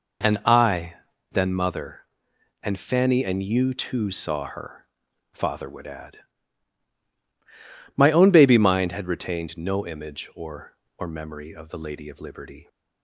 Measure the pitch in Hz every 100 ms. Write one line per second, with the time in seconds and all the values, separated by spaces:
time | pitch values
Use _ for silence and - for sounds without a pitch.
0 | _ _ 110 104 - 120 117 87 82 -
1 | _ _ _ 101 95 92 92 82 71 -
2 | _ _ _ _ _ _ 107 98 - 127
3 | 127 127 98 95 95 120 131 127 - 127
4 | 104 90 - 76 71 - - - _ _
5 | _ _ _ - 82 71 69 69 71 69
6 | 64 - _ _ _ _ _ _ _ _
7 | _ _ _ _ _ - - - - -
8 | 143 151 196 170 135 117 101 92 92 92
9 | 90 85 - 85 82 - 87 98 98 78
10 | 76 73 - - 82 73 - _ _ _
11 | 87 80 78 76 78 80 78 82 78 73
12 | 73 71 78 78 69 71 73 _ _ _